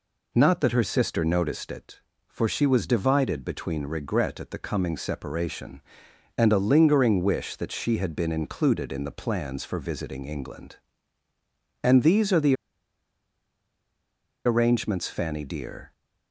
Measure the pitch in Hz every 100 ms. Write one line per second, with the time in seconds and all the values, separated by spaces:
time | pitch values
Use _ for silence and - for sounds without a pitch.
0 | _ _ _ 120 151 180 123 117 107 -
1 | 120 - 82 87 78 67 - 64 - -
2 | _ _ _ - 110 - 143 127 85 113
3 | 117 143 123 73 67 78 - 78 71 80
4 | 73 113 87 - - 98 - 101 90 80
5 | - 82 76 80 85 - 60 71 _ -
6 | - _ _ - 113 101 101 147 156 143
7 | 123 98 95 76 - - 85 - - 107
8 | 92 80 82 80 76 - 147 92 69 69
9 | 71 - - 101 71 65 - 90 76 69
10 | 65 67 69 76 64 - - - _ _
11 | _ _ _ _ _ _ _ _ 127 131
12 | 135 208 196 180 143 131 _ _ _ _
13 | _ _ _ _ _ _ _ _ _ _
14 | _ _ _ _ 123 113 117 120 - 92
15 | - - 82 76 69 78 57 50 - _
16 | _ _ _